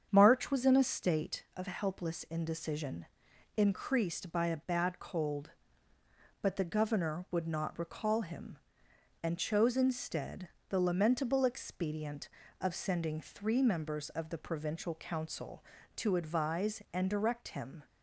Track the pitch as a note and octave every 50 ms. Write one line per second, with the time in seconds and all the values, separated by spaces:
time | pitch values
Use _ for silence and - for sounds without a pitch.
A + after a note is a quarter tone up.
0 | _ _ - G3 G3+ G#3+ B3+ - - - C#4 B3+ B3 C4 B3+ C4+ C4 - - -
1 | - F#3 D#3+ D#3 - - - - - _ _ - F#3 F#3 F3+ - - G3 F#3+ -
2 | F#3 E3 E3+ - - - E3 E3 E3 D#3+ D#3+ - - D#3+ D3+ D3+ D#3+ C3 - E3+
3 | D#3+ - _ _ _ _ - - - _ _ - G#3 G3+ F#3+ - - - C4+ B3
4 | G#3+ F3 - - - E3+ - E3+ E3+ E3+ E3 D3 _ - F3 F3 F3 F#3 F3 -
5 | - - - E3+ D#3 D3 D3 D3 D3 - - _ _ _ _ _ _ _ _ _
6 | _ _ _ _ - - _ _ - G3 F#3 - F#3 E3 - G#3+ A3 G#3+ A#3 F#3+
7 | E3+ D#3+ D3+ E3+ F3+ _ - E3+ D#3+ E3 D#3+ D#3 D#3 - - - E3+ - - -
8 | - G#3+ G#3+ A#3 G3+ D#3+ E3 - - - - - _ _ _ _ _ _ - _
9 | _ _ _ _ - E3 E3+ - - - G#3+ G#3 A3 B3 A3+ B3+ C4 C4 B3 -
10 | - - - D3+ C3+ C3+ - - F#3 - _ _ _ _ F#3+ F#3 F3+ F3+ F3 F3+
11 | G3+ A#3 B3+ - C4+ A#3 C4+ C4+ C4 B3 B3 - - - - _ E3+ D3+ D3+ D#3
12 | D3+ D3 D3 D3 - - - - - - _ _ - F3+ E3+ - - - F3+ E3+
13 | D#3+ D#3+ D3+ D#3+ - - - - G3+ G#3+ A3+ C4 C4+ A#3+ F#3 E3 D3+ D3+ D3+ D3+
14 | - - - D#3+ D#3+ D#3+ E3 D#3 - - E3+ D3+ D3 D3+ D#3+ - - F3 D#3+ -
15 | - - E3+ D#3+ D#3+ - - - A#2+ - A2+ - _ - - - - _ _ -
16 | - G#3+ F#3 F3 D#3+ D#3 D#3+ E3 D3+ D#3 E3 E3+ G3+ G#3+ G#3+ - - _ - F#3
17 | F#3 F#3+ G#3 G3+ G#3 A3+ B3 - _ - - D3 A#2+ C3 C#3 D3+ - _ _ _